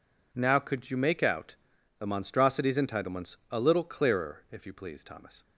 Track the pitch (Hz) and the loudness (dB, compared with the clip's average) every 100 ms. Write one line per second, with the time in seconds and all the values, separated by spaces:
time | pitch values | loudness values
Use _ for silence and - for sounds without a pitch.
0 | _ _ _ 123 127 139 - 131 - 127 | _ _ _ -2 2 2 2 -6 -4 0
1 | 139 175 127 82 - - _ _ _ _ | 0 2 0 0 -8 -20 _ _ _ _
2 | 101 101 95 131 131 - 135 135 139 107 | -4 -2 -2 4 4 4 0 0 0 -2
3 | 90 92 90 - _ 117 131 170 165 - | -4 -6 -10 -14 _ 0 4 2 0 0
4 | 139 98 78 76 _ 107 98 90 92 73 | 2 2 -2 -10 _ -16 -14 -12 -12 -12
5 | - 80 - - _ | -16 -18 -18 -20 _